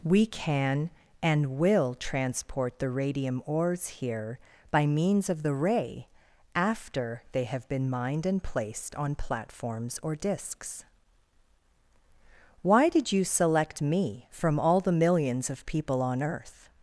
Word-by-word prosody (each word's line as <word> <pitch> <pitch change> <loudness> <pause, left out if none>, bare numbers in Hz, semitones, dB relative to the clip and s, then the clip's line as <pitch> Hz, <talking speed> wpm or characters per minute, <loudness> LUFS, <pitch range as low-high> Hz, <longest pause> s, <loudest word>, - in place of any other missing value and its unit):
We 190 +6 +6
can 145 -7 -1 0.3
and 150 -5 +2
will 170 -6 +4
transport 130 -1 -3
the 135 - -1
radium 135 -1 -2
ores 170 +4 0
here 115 -1 -6 0.3
by 150 -2 +4
means 185 +7 +3
of 165 -4 -2
the 150 -2 0
ray 180 +12 -1 0.5
after 135 - -1
they 130 - 0
have 125 +1 -6
been 130 -2 -2
mined 130 +6 -2
and 190 0 +1
placed 110 -8 -6
on 145 0 -3
platforms 120 +2 -6
or 155 -1 -3
disks." 195 +3 -5 1.8
"Why 220 - +7
did 325 -8 +3
you 195 -1 +3
select 160 -3 +3
me 150 -5 -1
from 160 -3 +1
all 165 +5 +5
the 185 -2 +1
millions 155 -7 +3
of 140 0 -9
people 150 -5 -1
on 125 +1 -1
Earth?" 150 - -7
150 Hz, 135 wpm, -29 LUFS, 130-175 Hz, 1.8 s, Why